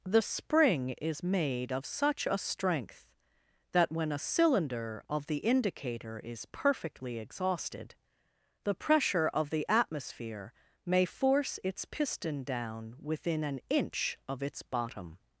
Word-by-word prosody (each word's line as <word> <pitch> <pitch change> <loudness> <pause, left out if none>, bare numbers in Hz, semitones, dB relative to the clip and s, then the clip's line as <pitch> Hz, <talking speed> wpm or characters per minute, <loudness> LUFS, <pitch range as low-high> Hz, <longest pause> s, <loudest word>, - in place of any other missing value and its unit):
The 220 +4 +5
spring 200 - +3
is 155 0 -2
made 145 -9 0
of 130 +2 -2
such 290 0 +1
a 195 - +2
strength, 180 - -2 0.6
that 175 -2 +5
when 160 -1 -1
a 145 - -2
cylinder 140 - +2
of 150 0 -2
the 150 - 0
indicator 145 - 0
is 115 0 -9
perfectly 145 - -1
exhausted, 185 - -4 0.7
the 200 -1 +1
pressure 200 - +4
of 155 -2 0
the 155 -1 -1
atmosphere 120 - 0 0.3
may 185 +1 +5
force 270 +8 +2
its 190 0 -3
piston 165 - -2
down 115 -3 -5
within 155 +1 -2
an 140 -3 -3
inch - - +1
of 135 0 -5
its 140 +1 -4
bottom. 105 -9 -5
155 Hz, 130 wpm, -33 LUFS, 125-190 Hz, 0.7 s, The